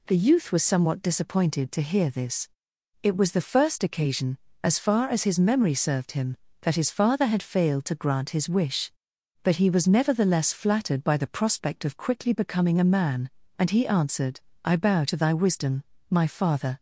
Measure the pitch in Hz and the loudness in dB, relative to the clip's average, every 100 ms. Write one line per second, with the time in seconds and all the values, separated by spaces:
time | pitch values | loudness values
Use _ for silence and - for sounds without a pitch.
0 | - 180 214 339 - 170 - 180 165 170 | 0 0 4 2 2 0 2 2 2 0
1 | 180 - 170 190 175 143 131 - 147 196 | -2 -2 -2 0 0 0 -4 -4 -2 0
2 | 160 127 123 - - _ _ _ _ _ | 0 -2 -6 -6 -10 _ _ _ _ _
3 | 208 190 185 185 - 254 311 - 180 - | -2 2 0 0 0 2 2 0 -4 -2
4 | 147 131 131 135 - - - - - 214 | -2 -2 -4 -6 -12 -6 -2 0 0 0
5 | 262 226 208 175 180 269 196 135 - 131 | 0 -2 0 2 2 4 2 0 -2 -2
6 | - 139 131 131 - _ - 160 151 - | -4 -6 -6 -6 -16 _ -2 0 -2 0
7 | 214 269 262 214 - 190 165 139 - 160 | 0 2 0 0 -2 0 0 0 -4 -4
8 | 147 135 135 160 147 185 147 - - _ | -2 -2 -2 -4 -2 -2 -2 -4 -8 _
9 | _ _ _ _ 185 170 190 180 185 214 | _ _ _ _ -2 2 2 4 4 4
10 | 277 240 196 170 156 - 208 214 - 135 | 4 2 2 2 0 -2 -2 -2 -2 -2
11 | 160 151 147 - 214 - 147 - 151 - | 0 0 -2 -2 -2 -2 -4 -4 -6 -4
12 | - 247 240 233 202 180 175 170 180 196 | -4 -2 -2 -2 -2 0 2 4 2 2
13 | 165 127 127 - - - 185 214 247 196 | 0 -2 -6 -12 -20 -4 0 0 0 0
14 | 143 - 131 131 - - - 175 208 185 | 0 -2 -4 -6 -20 -8 -2 0 2 0
15 | 143 156 160 160 190 - 139 135 - - | 0 0 0 2 0 0 -2 -4 -8 -20
16 | _ 175 160 - 180 143 135 135 | _ 0 0 0 -2 0 -4 -6